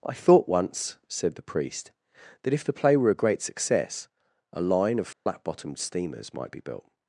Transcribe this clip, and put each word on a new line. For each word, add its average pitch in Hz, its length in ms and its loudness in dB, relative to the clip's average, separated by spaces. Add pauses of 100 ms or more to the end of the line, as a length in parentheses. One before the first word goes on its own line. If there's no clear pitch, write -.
I 120 80 -6
thought - 320 8
once," - 500 -2 (100)
said - 280 -4
the - 80 -16
priest," - 480 -6 (500)
that 131 120 0
if 147 100 -2
the 143 100 -2
play 143 240 4
were 120 140 4
a 98 100 0
great 110 220 2
success - 640 -4 (420)
a - 120 -6
line 95 360 2
of 95 80 -4
flat - 380 -8
bottomed 78 340 -8
steamers 78 540 -8
might - 180 -10
be - 100 -14
built." 55 300 -12 (200)